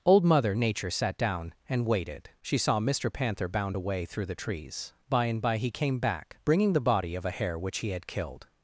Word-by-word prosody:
Old 190 0 +8
Mother 140 - +5
Nature 110 -5 0
sat - - 0
down 85 -2 -2 0.2
and 125 -2 0
waited. 110 -6 -2
She - - 0
saw 110 - +3
Mister 135 +6 0
Panther 110 -8 -2
bound 100 +1 -2
away 95 -2 -2
through - - -5
the - - -7
trees. - - -6 0.2
By 120 -1 +3
and 115 -1 -1
by 115 -2 +2
he 125 +1 -2
came 135 0 -1
back, 110 -11 -2
bringing 195 +7 +5
the 155 - +4
body 95 -9 +1
of 90 - -6
a 90 - 0
Hare 85 -2 -3
which 95 +1 -3
he 110 - -3
had 90 -2 -6
killed. - - -7
110 Hz, 220 wpm, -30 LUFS, 95-130 Hz, 0.2 s, Old